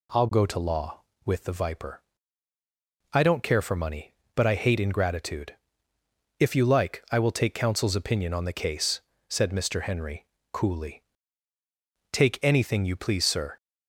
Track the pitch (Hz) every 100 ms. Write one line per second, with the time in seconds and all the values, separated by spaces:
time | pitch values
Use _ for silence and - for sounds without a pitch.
0 | _ 120 120 110 101 92 85 80 73 -
1 | _ _ - 90 - 87 87 82 69 -
2 | _ _ _ _ _ _ _ _ _ _
3 | _ 139 160 160 - 117 - 90 80 76
4 | - _ _ - 113 104 123 113 101 98
5 | 92 85 - 76 71 - _ _ _ _
6 | _ _ _ _ 147 139 123 135 92 -
7 | _ 117 117 - 113 - 117 107 110 95
8 | - 110 87 87 90 - 85 78 - -
9 | _ _ _ - 98 92 - 90 - 87
10 | 78 76 _ _ _ - 107 85 76 -
11 | _ _ _ _ _ _ _ _ _ _
12 | _ - 135 - 143 143 113 107 95 92
13 | - 95 - 87 71 - _ _